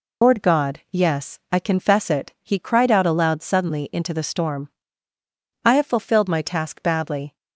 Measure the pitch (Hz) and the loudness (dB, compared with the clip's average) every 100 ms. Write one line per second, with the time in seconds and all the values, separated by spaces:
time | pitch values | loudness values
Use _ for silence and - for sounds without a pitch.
0 | _ _ 247 240 185 160 139 139 _ 180 | _ _ 2 4 2 2 0 -6 _ 0
1 | 175 143 - - _ 180 - 185 - 202 | 0 0 -6 -18 _ -2 0 0 2 0
2 | - 147 - _ _ 196 - 233 247 208 | 2 -4 -4 _ _ -6 0 2 4 2
3 | 180 160 165 160 - 185 180 151 147 170 | 2 2 0 -2 -2 -2 0 -4 -4 -6
4 | 170 160 156 - 165 143 143 _ _ _ | -4 -6 -6 -4 -4 -4 -10 _ _ _
5 | _ _ _ _ _ _ 220 269 285 226 | _ _ _ _ _ _ 0 2 0 -4
6 | - 220 190 160 - 170 156 - 175 160 | 2 0 2 -2 -2 -6 -6 -4 -2 -2
7 | 156 143 147 _ _ | -4 -6 -8 _ _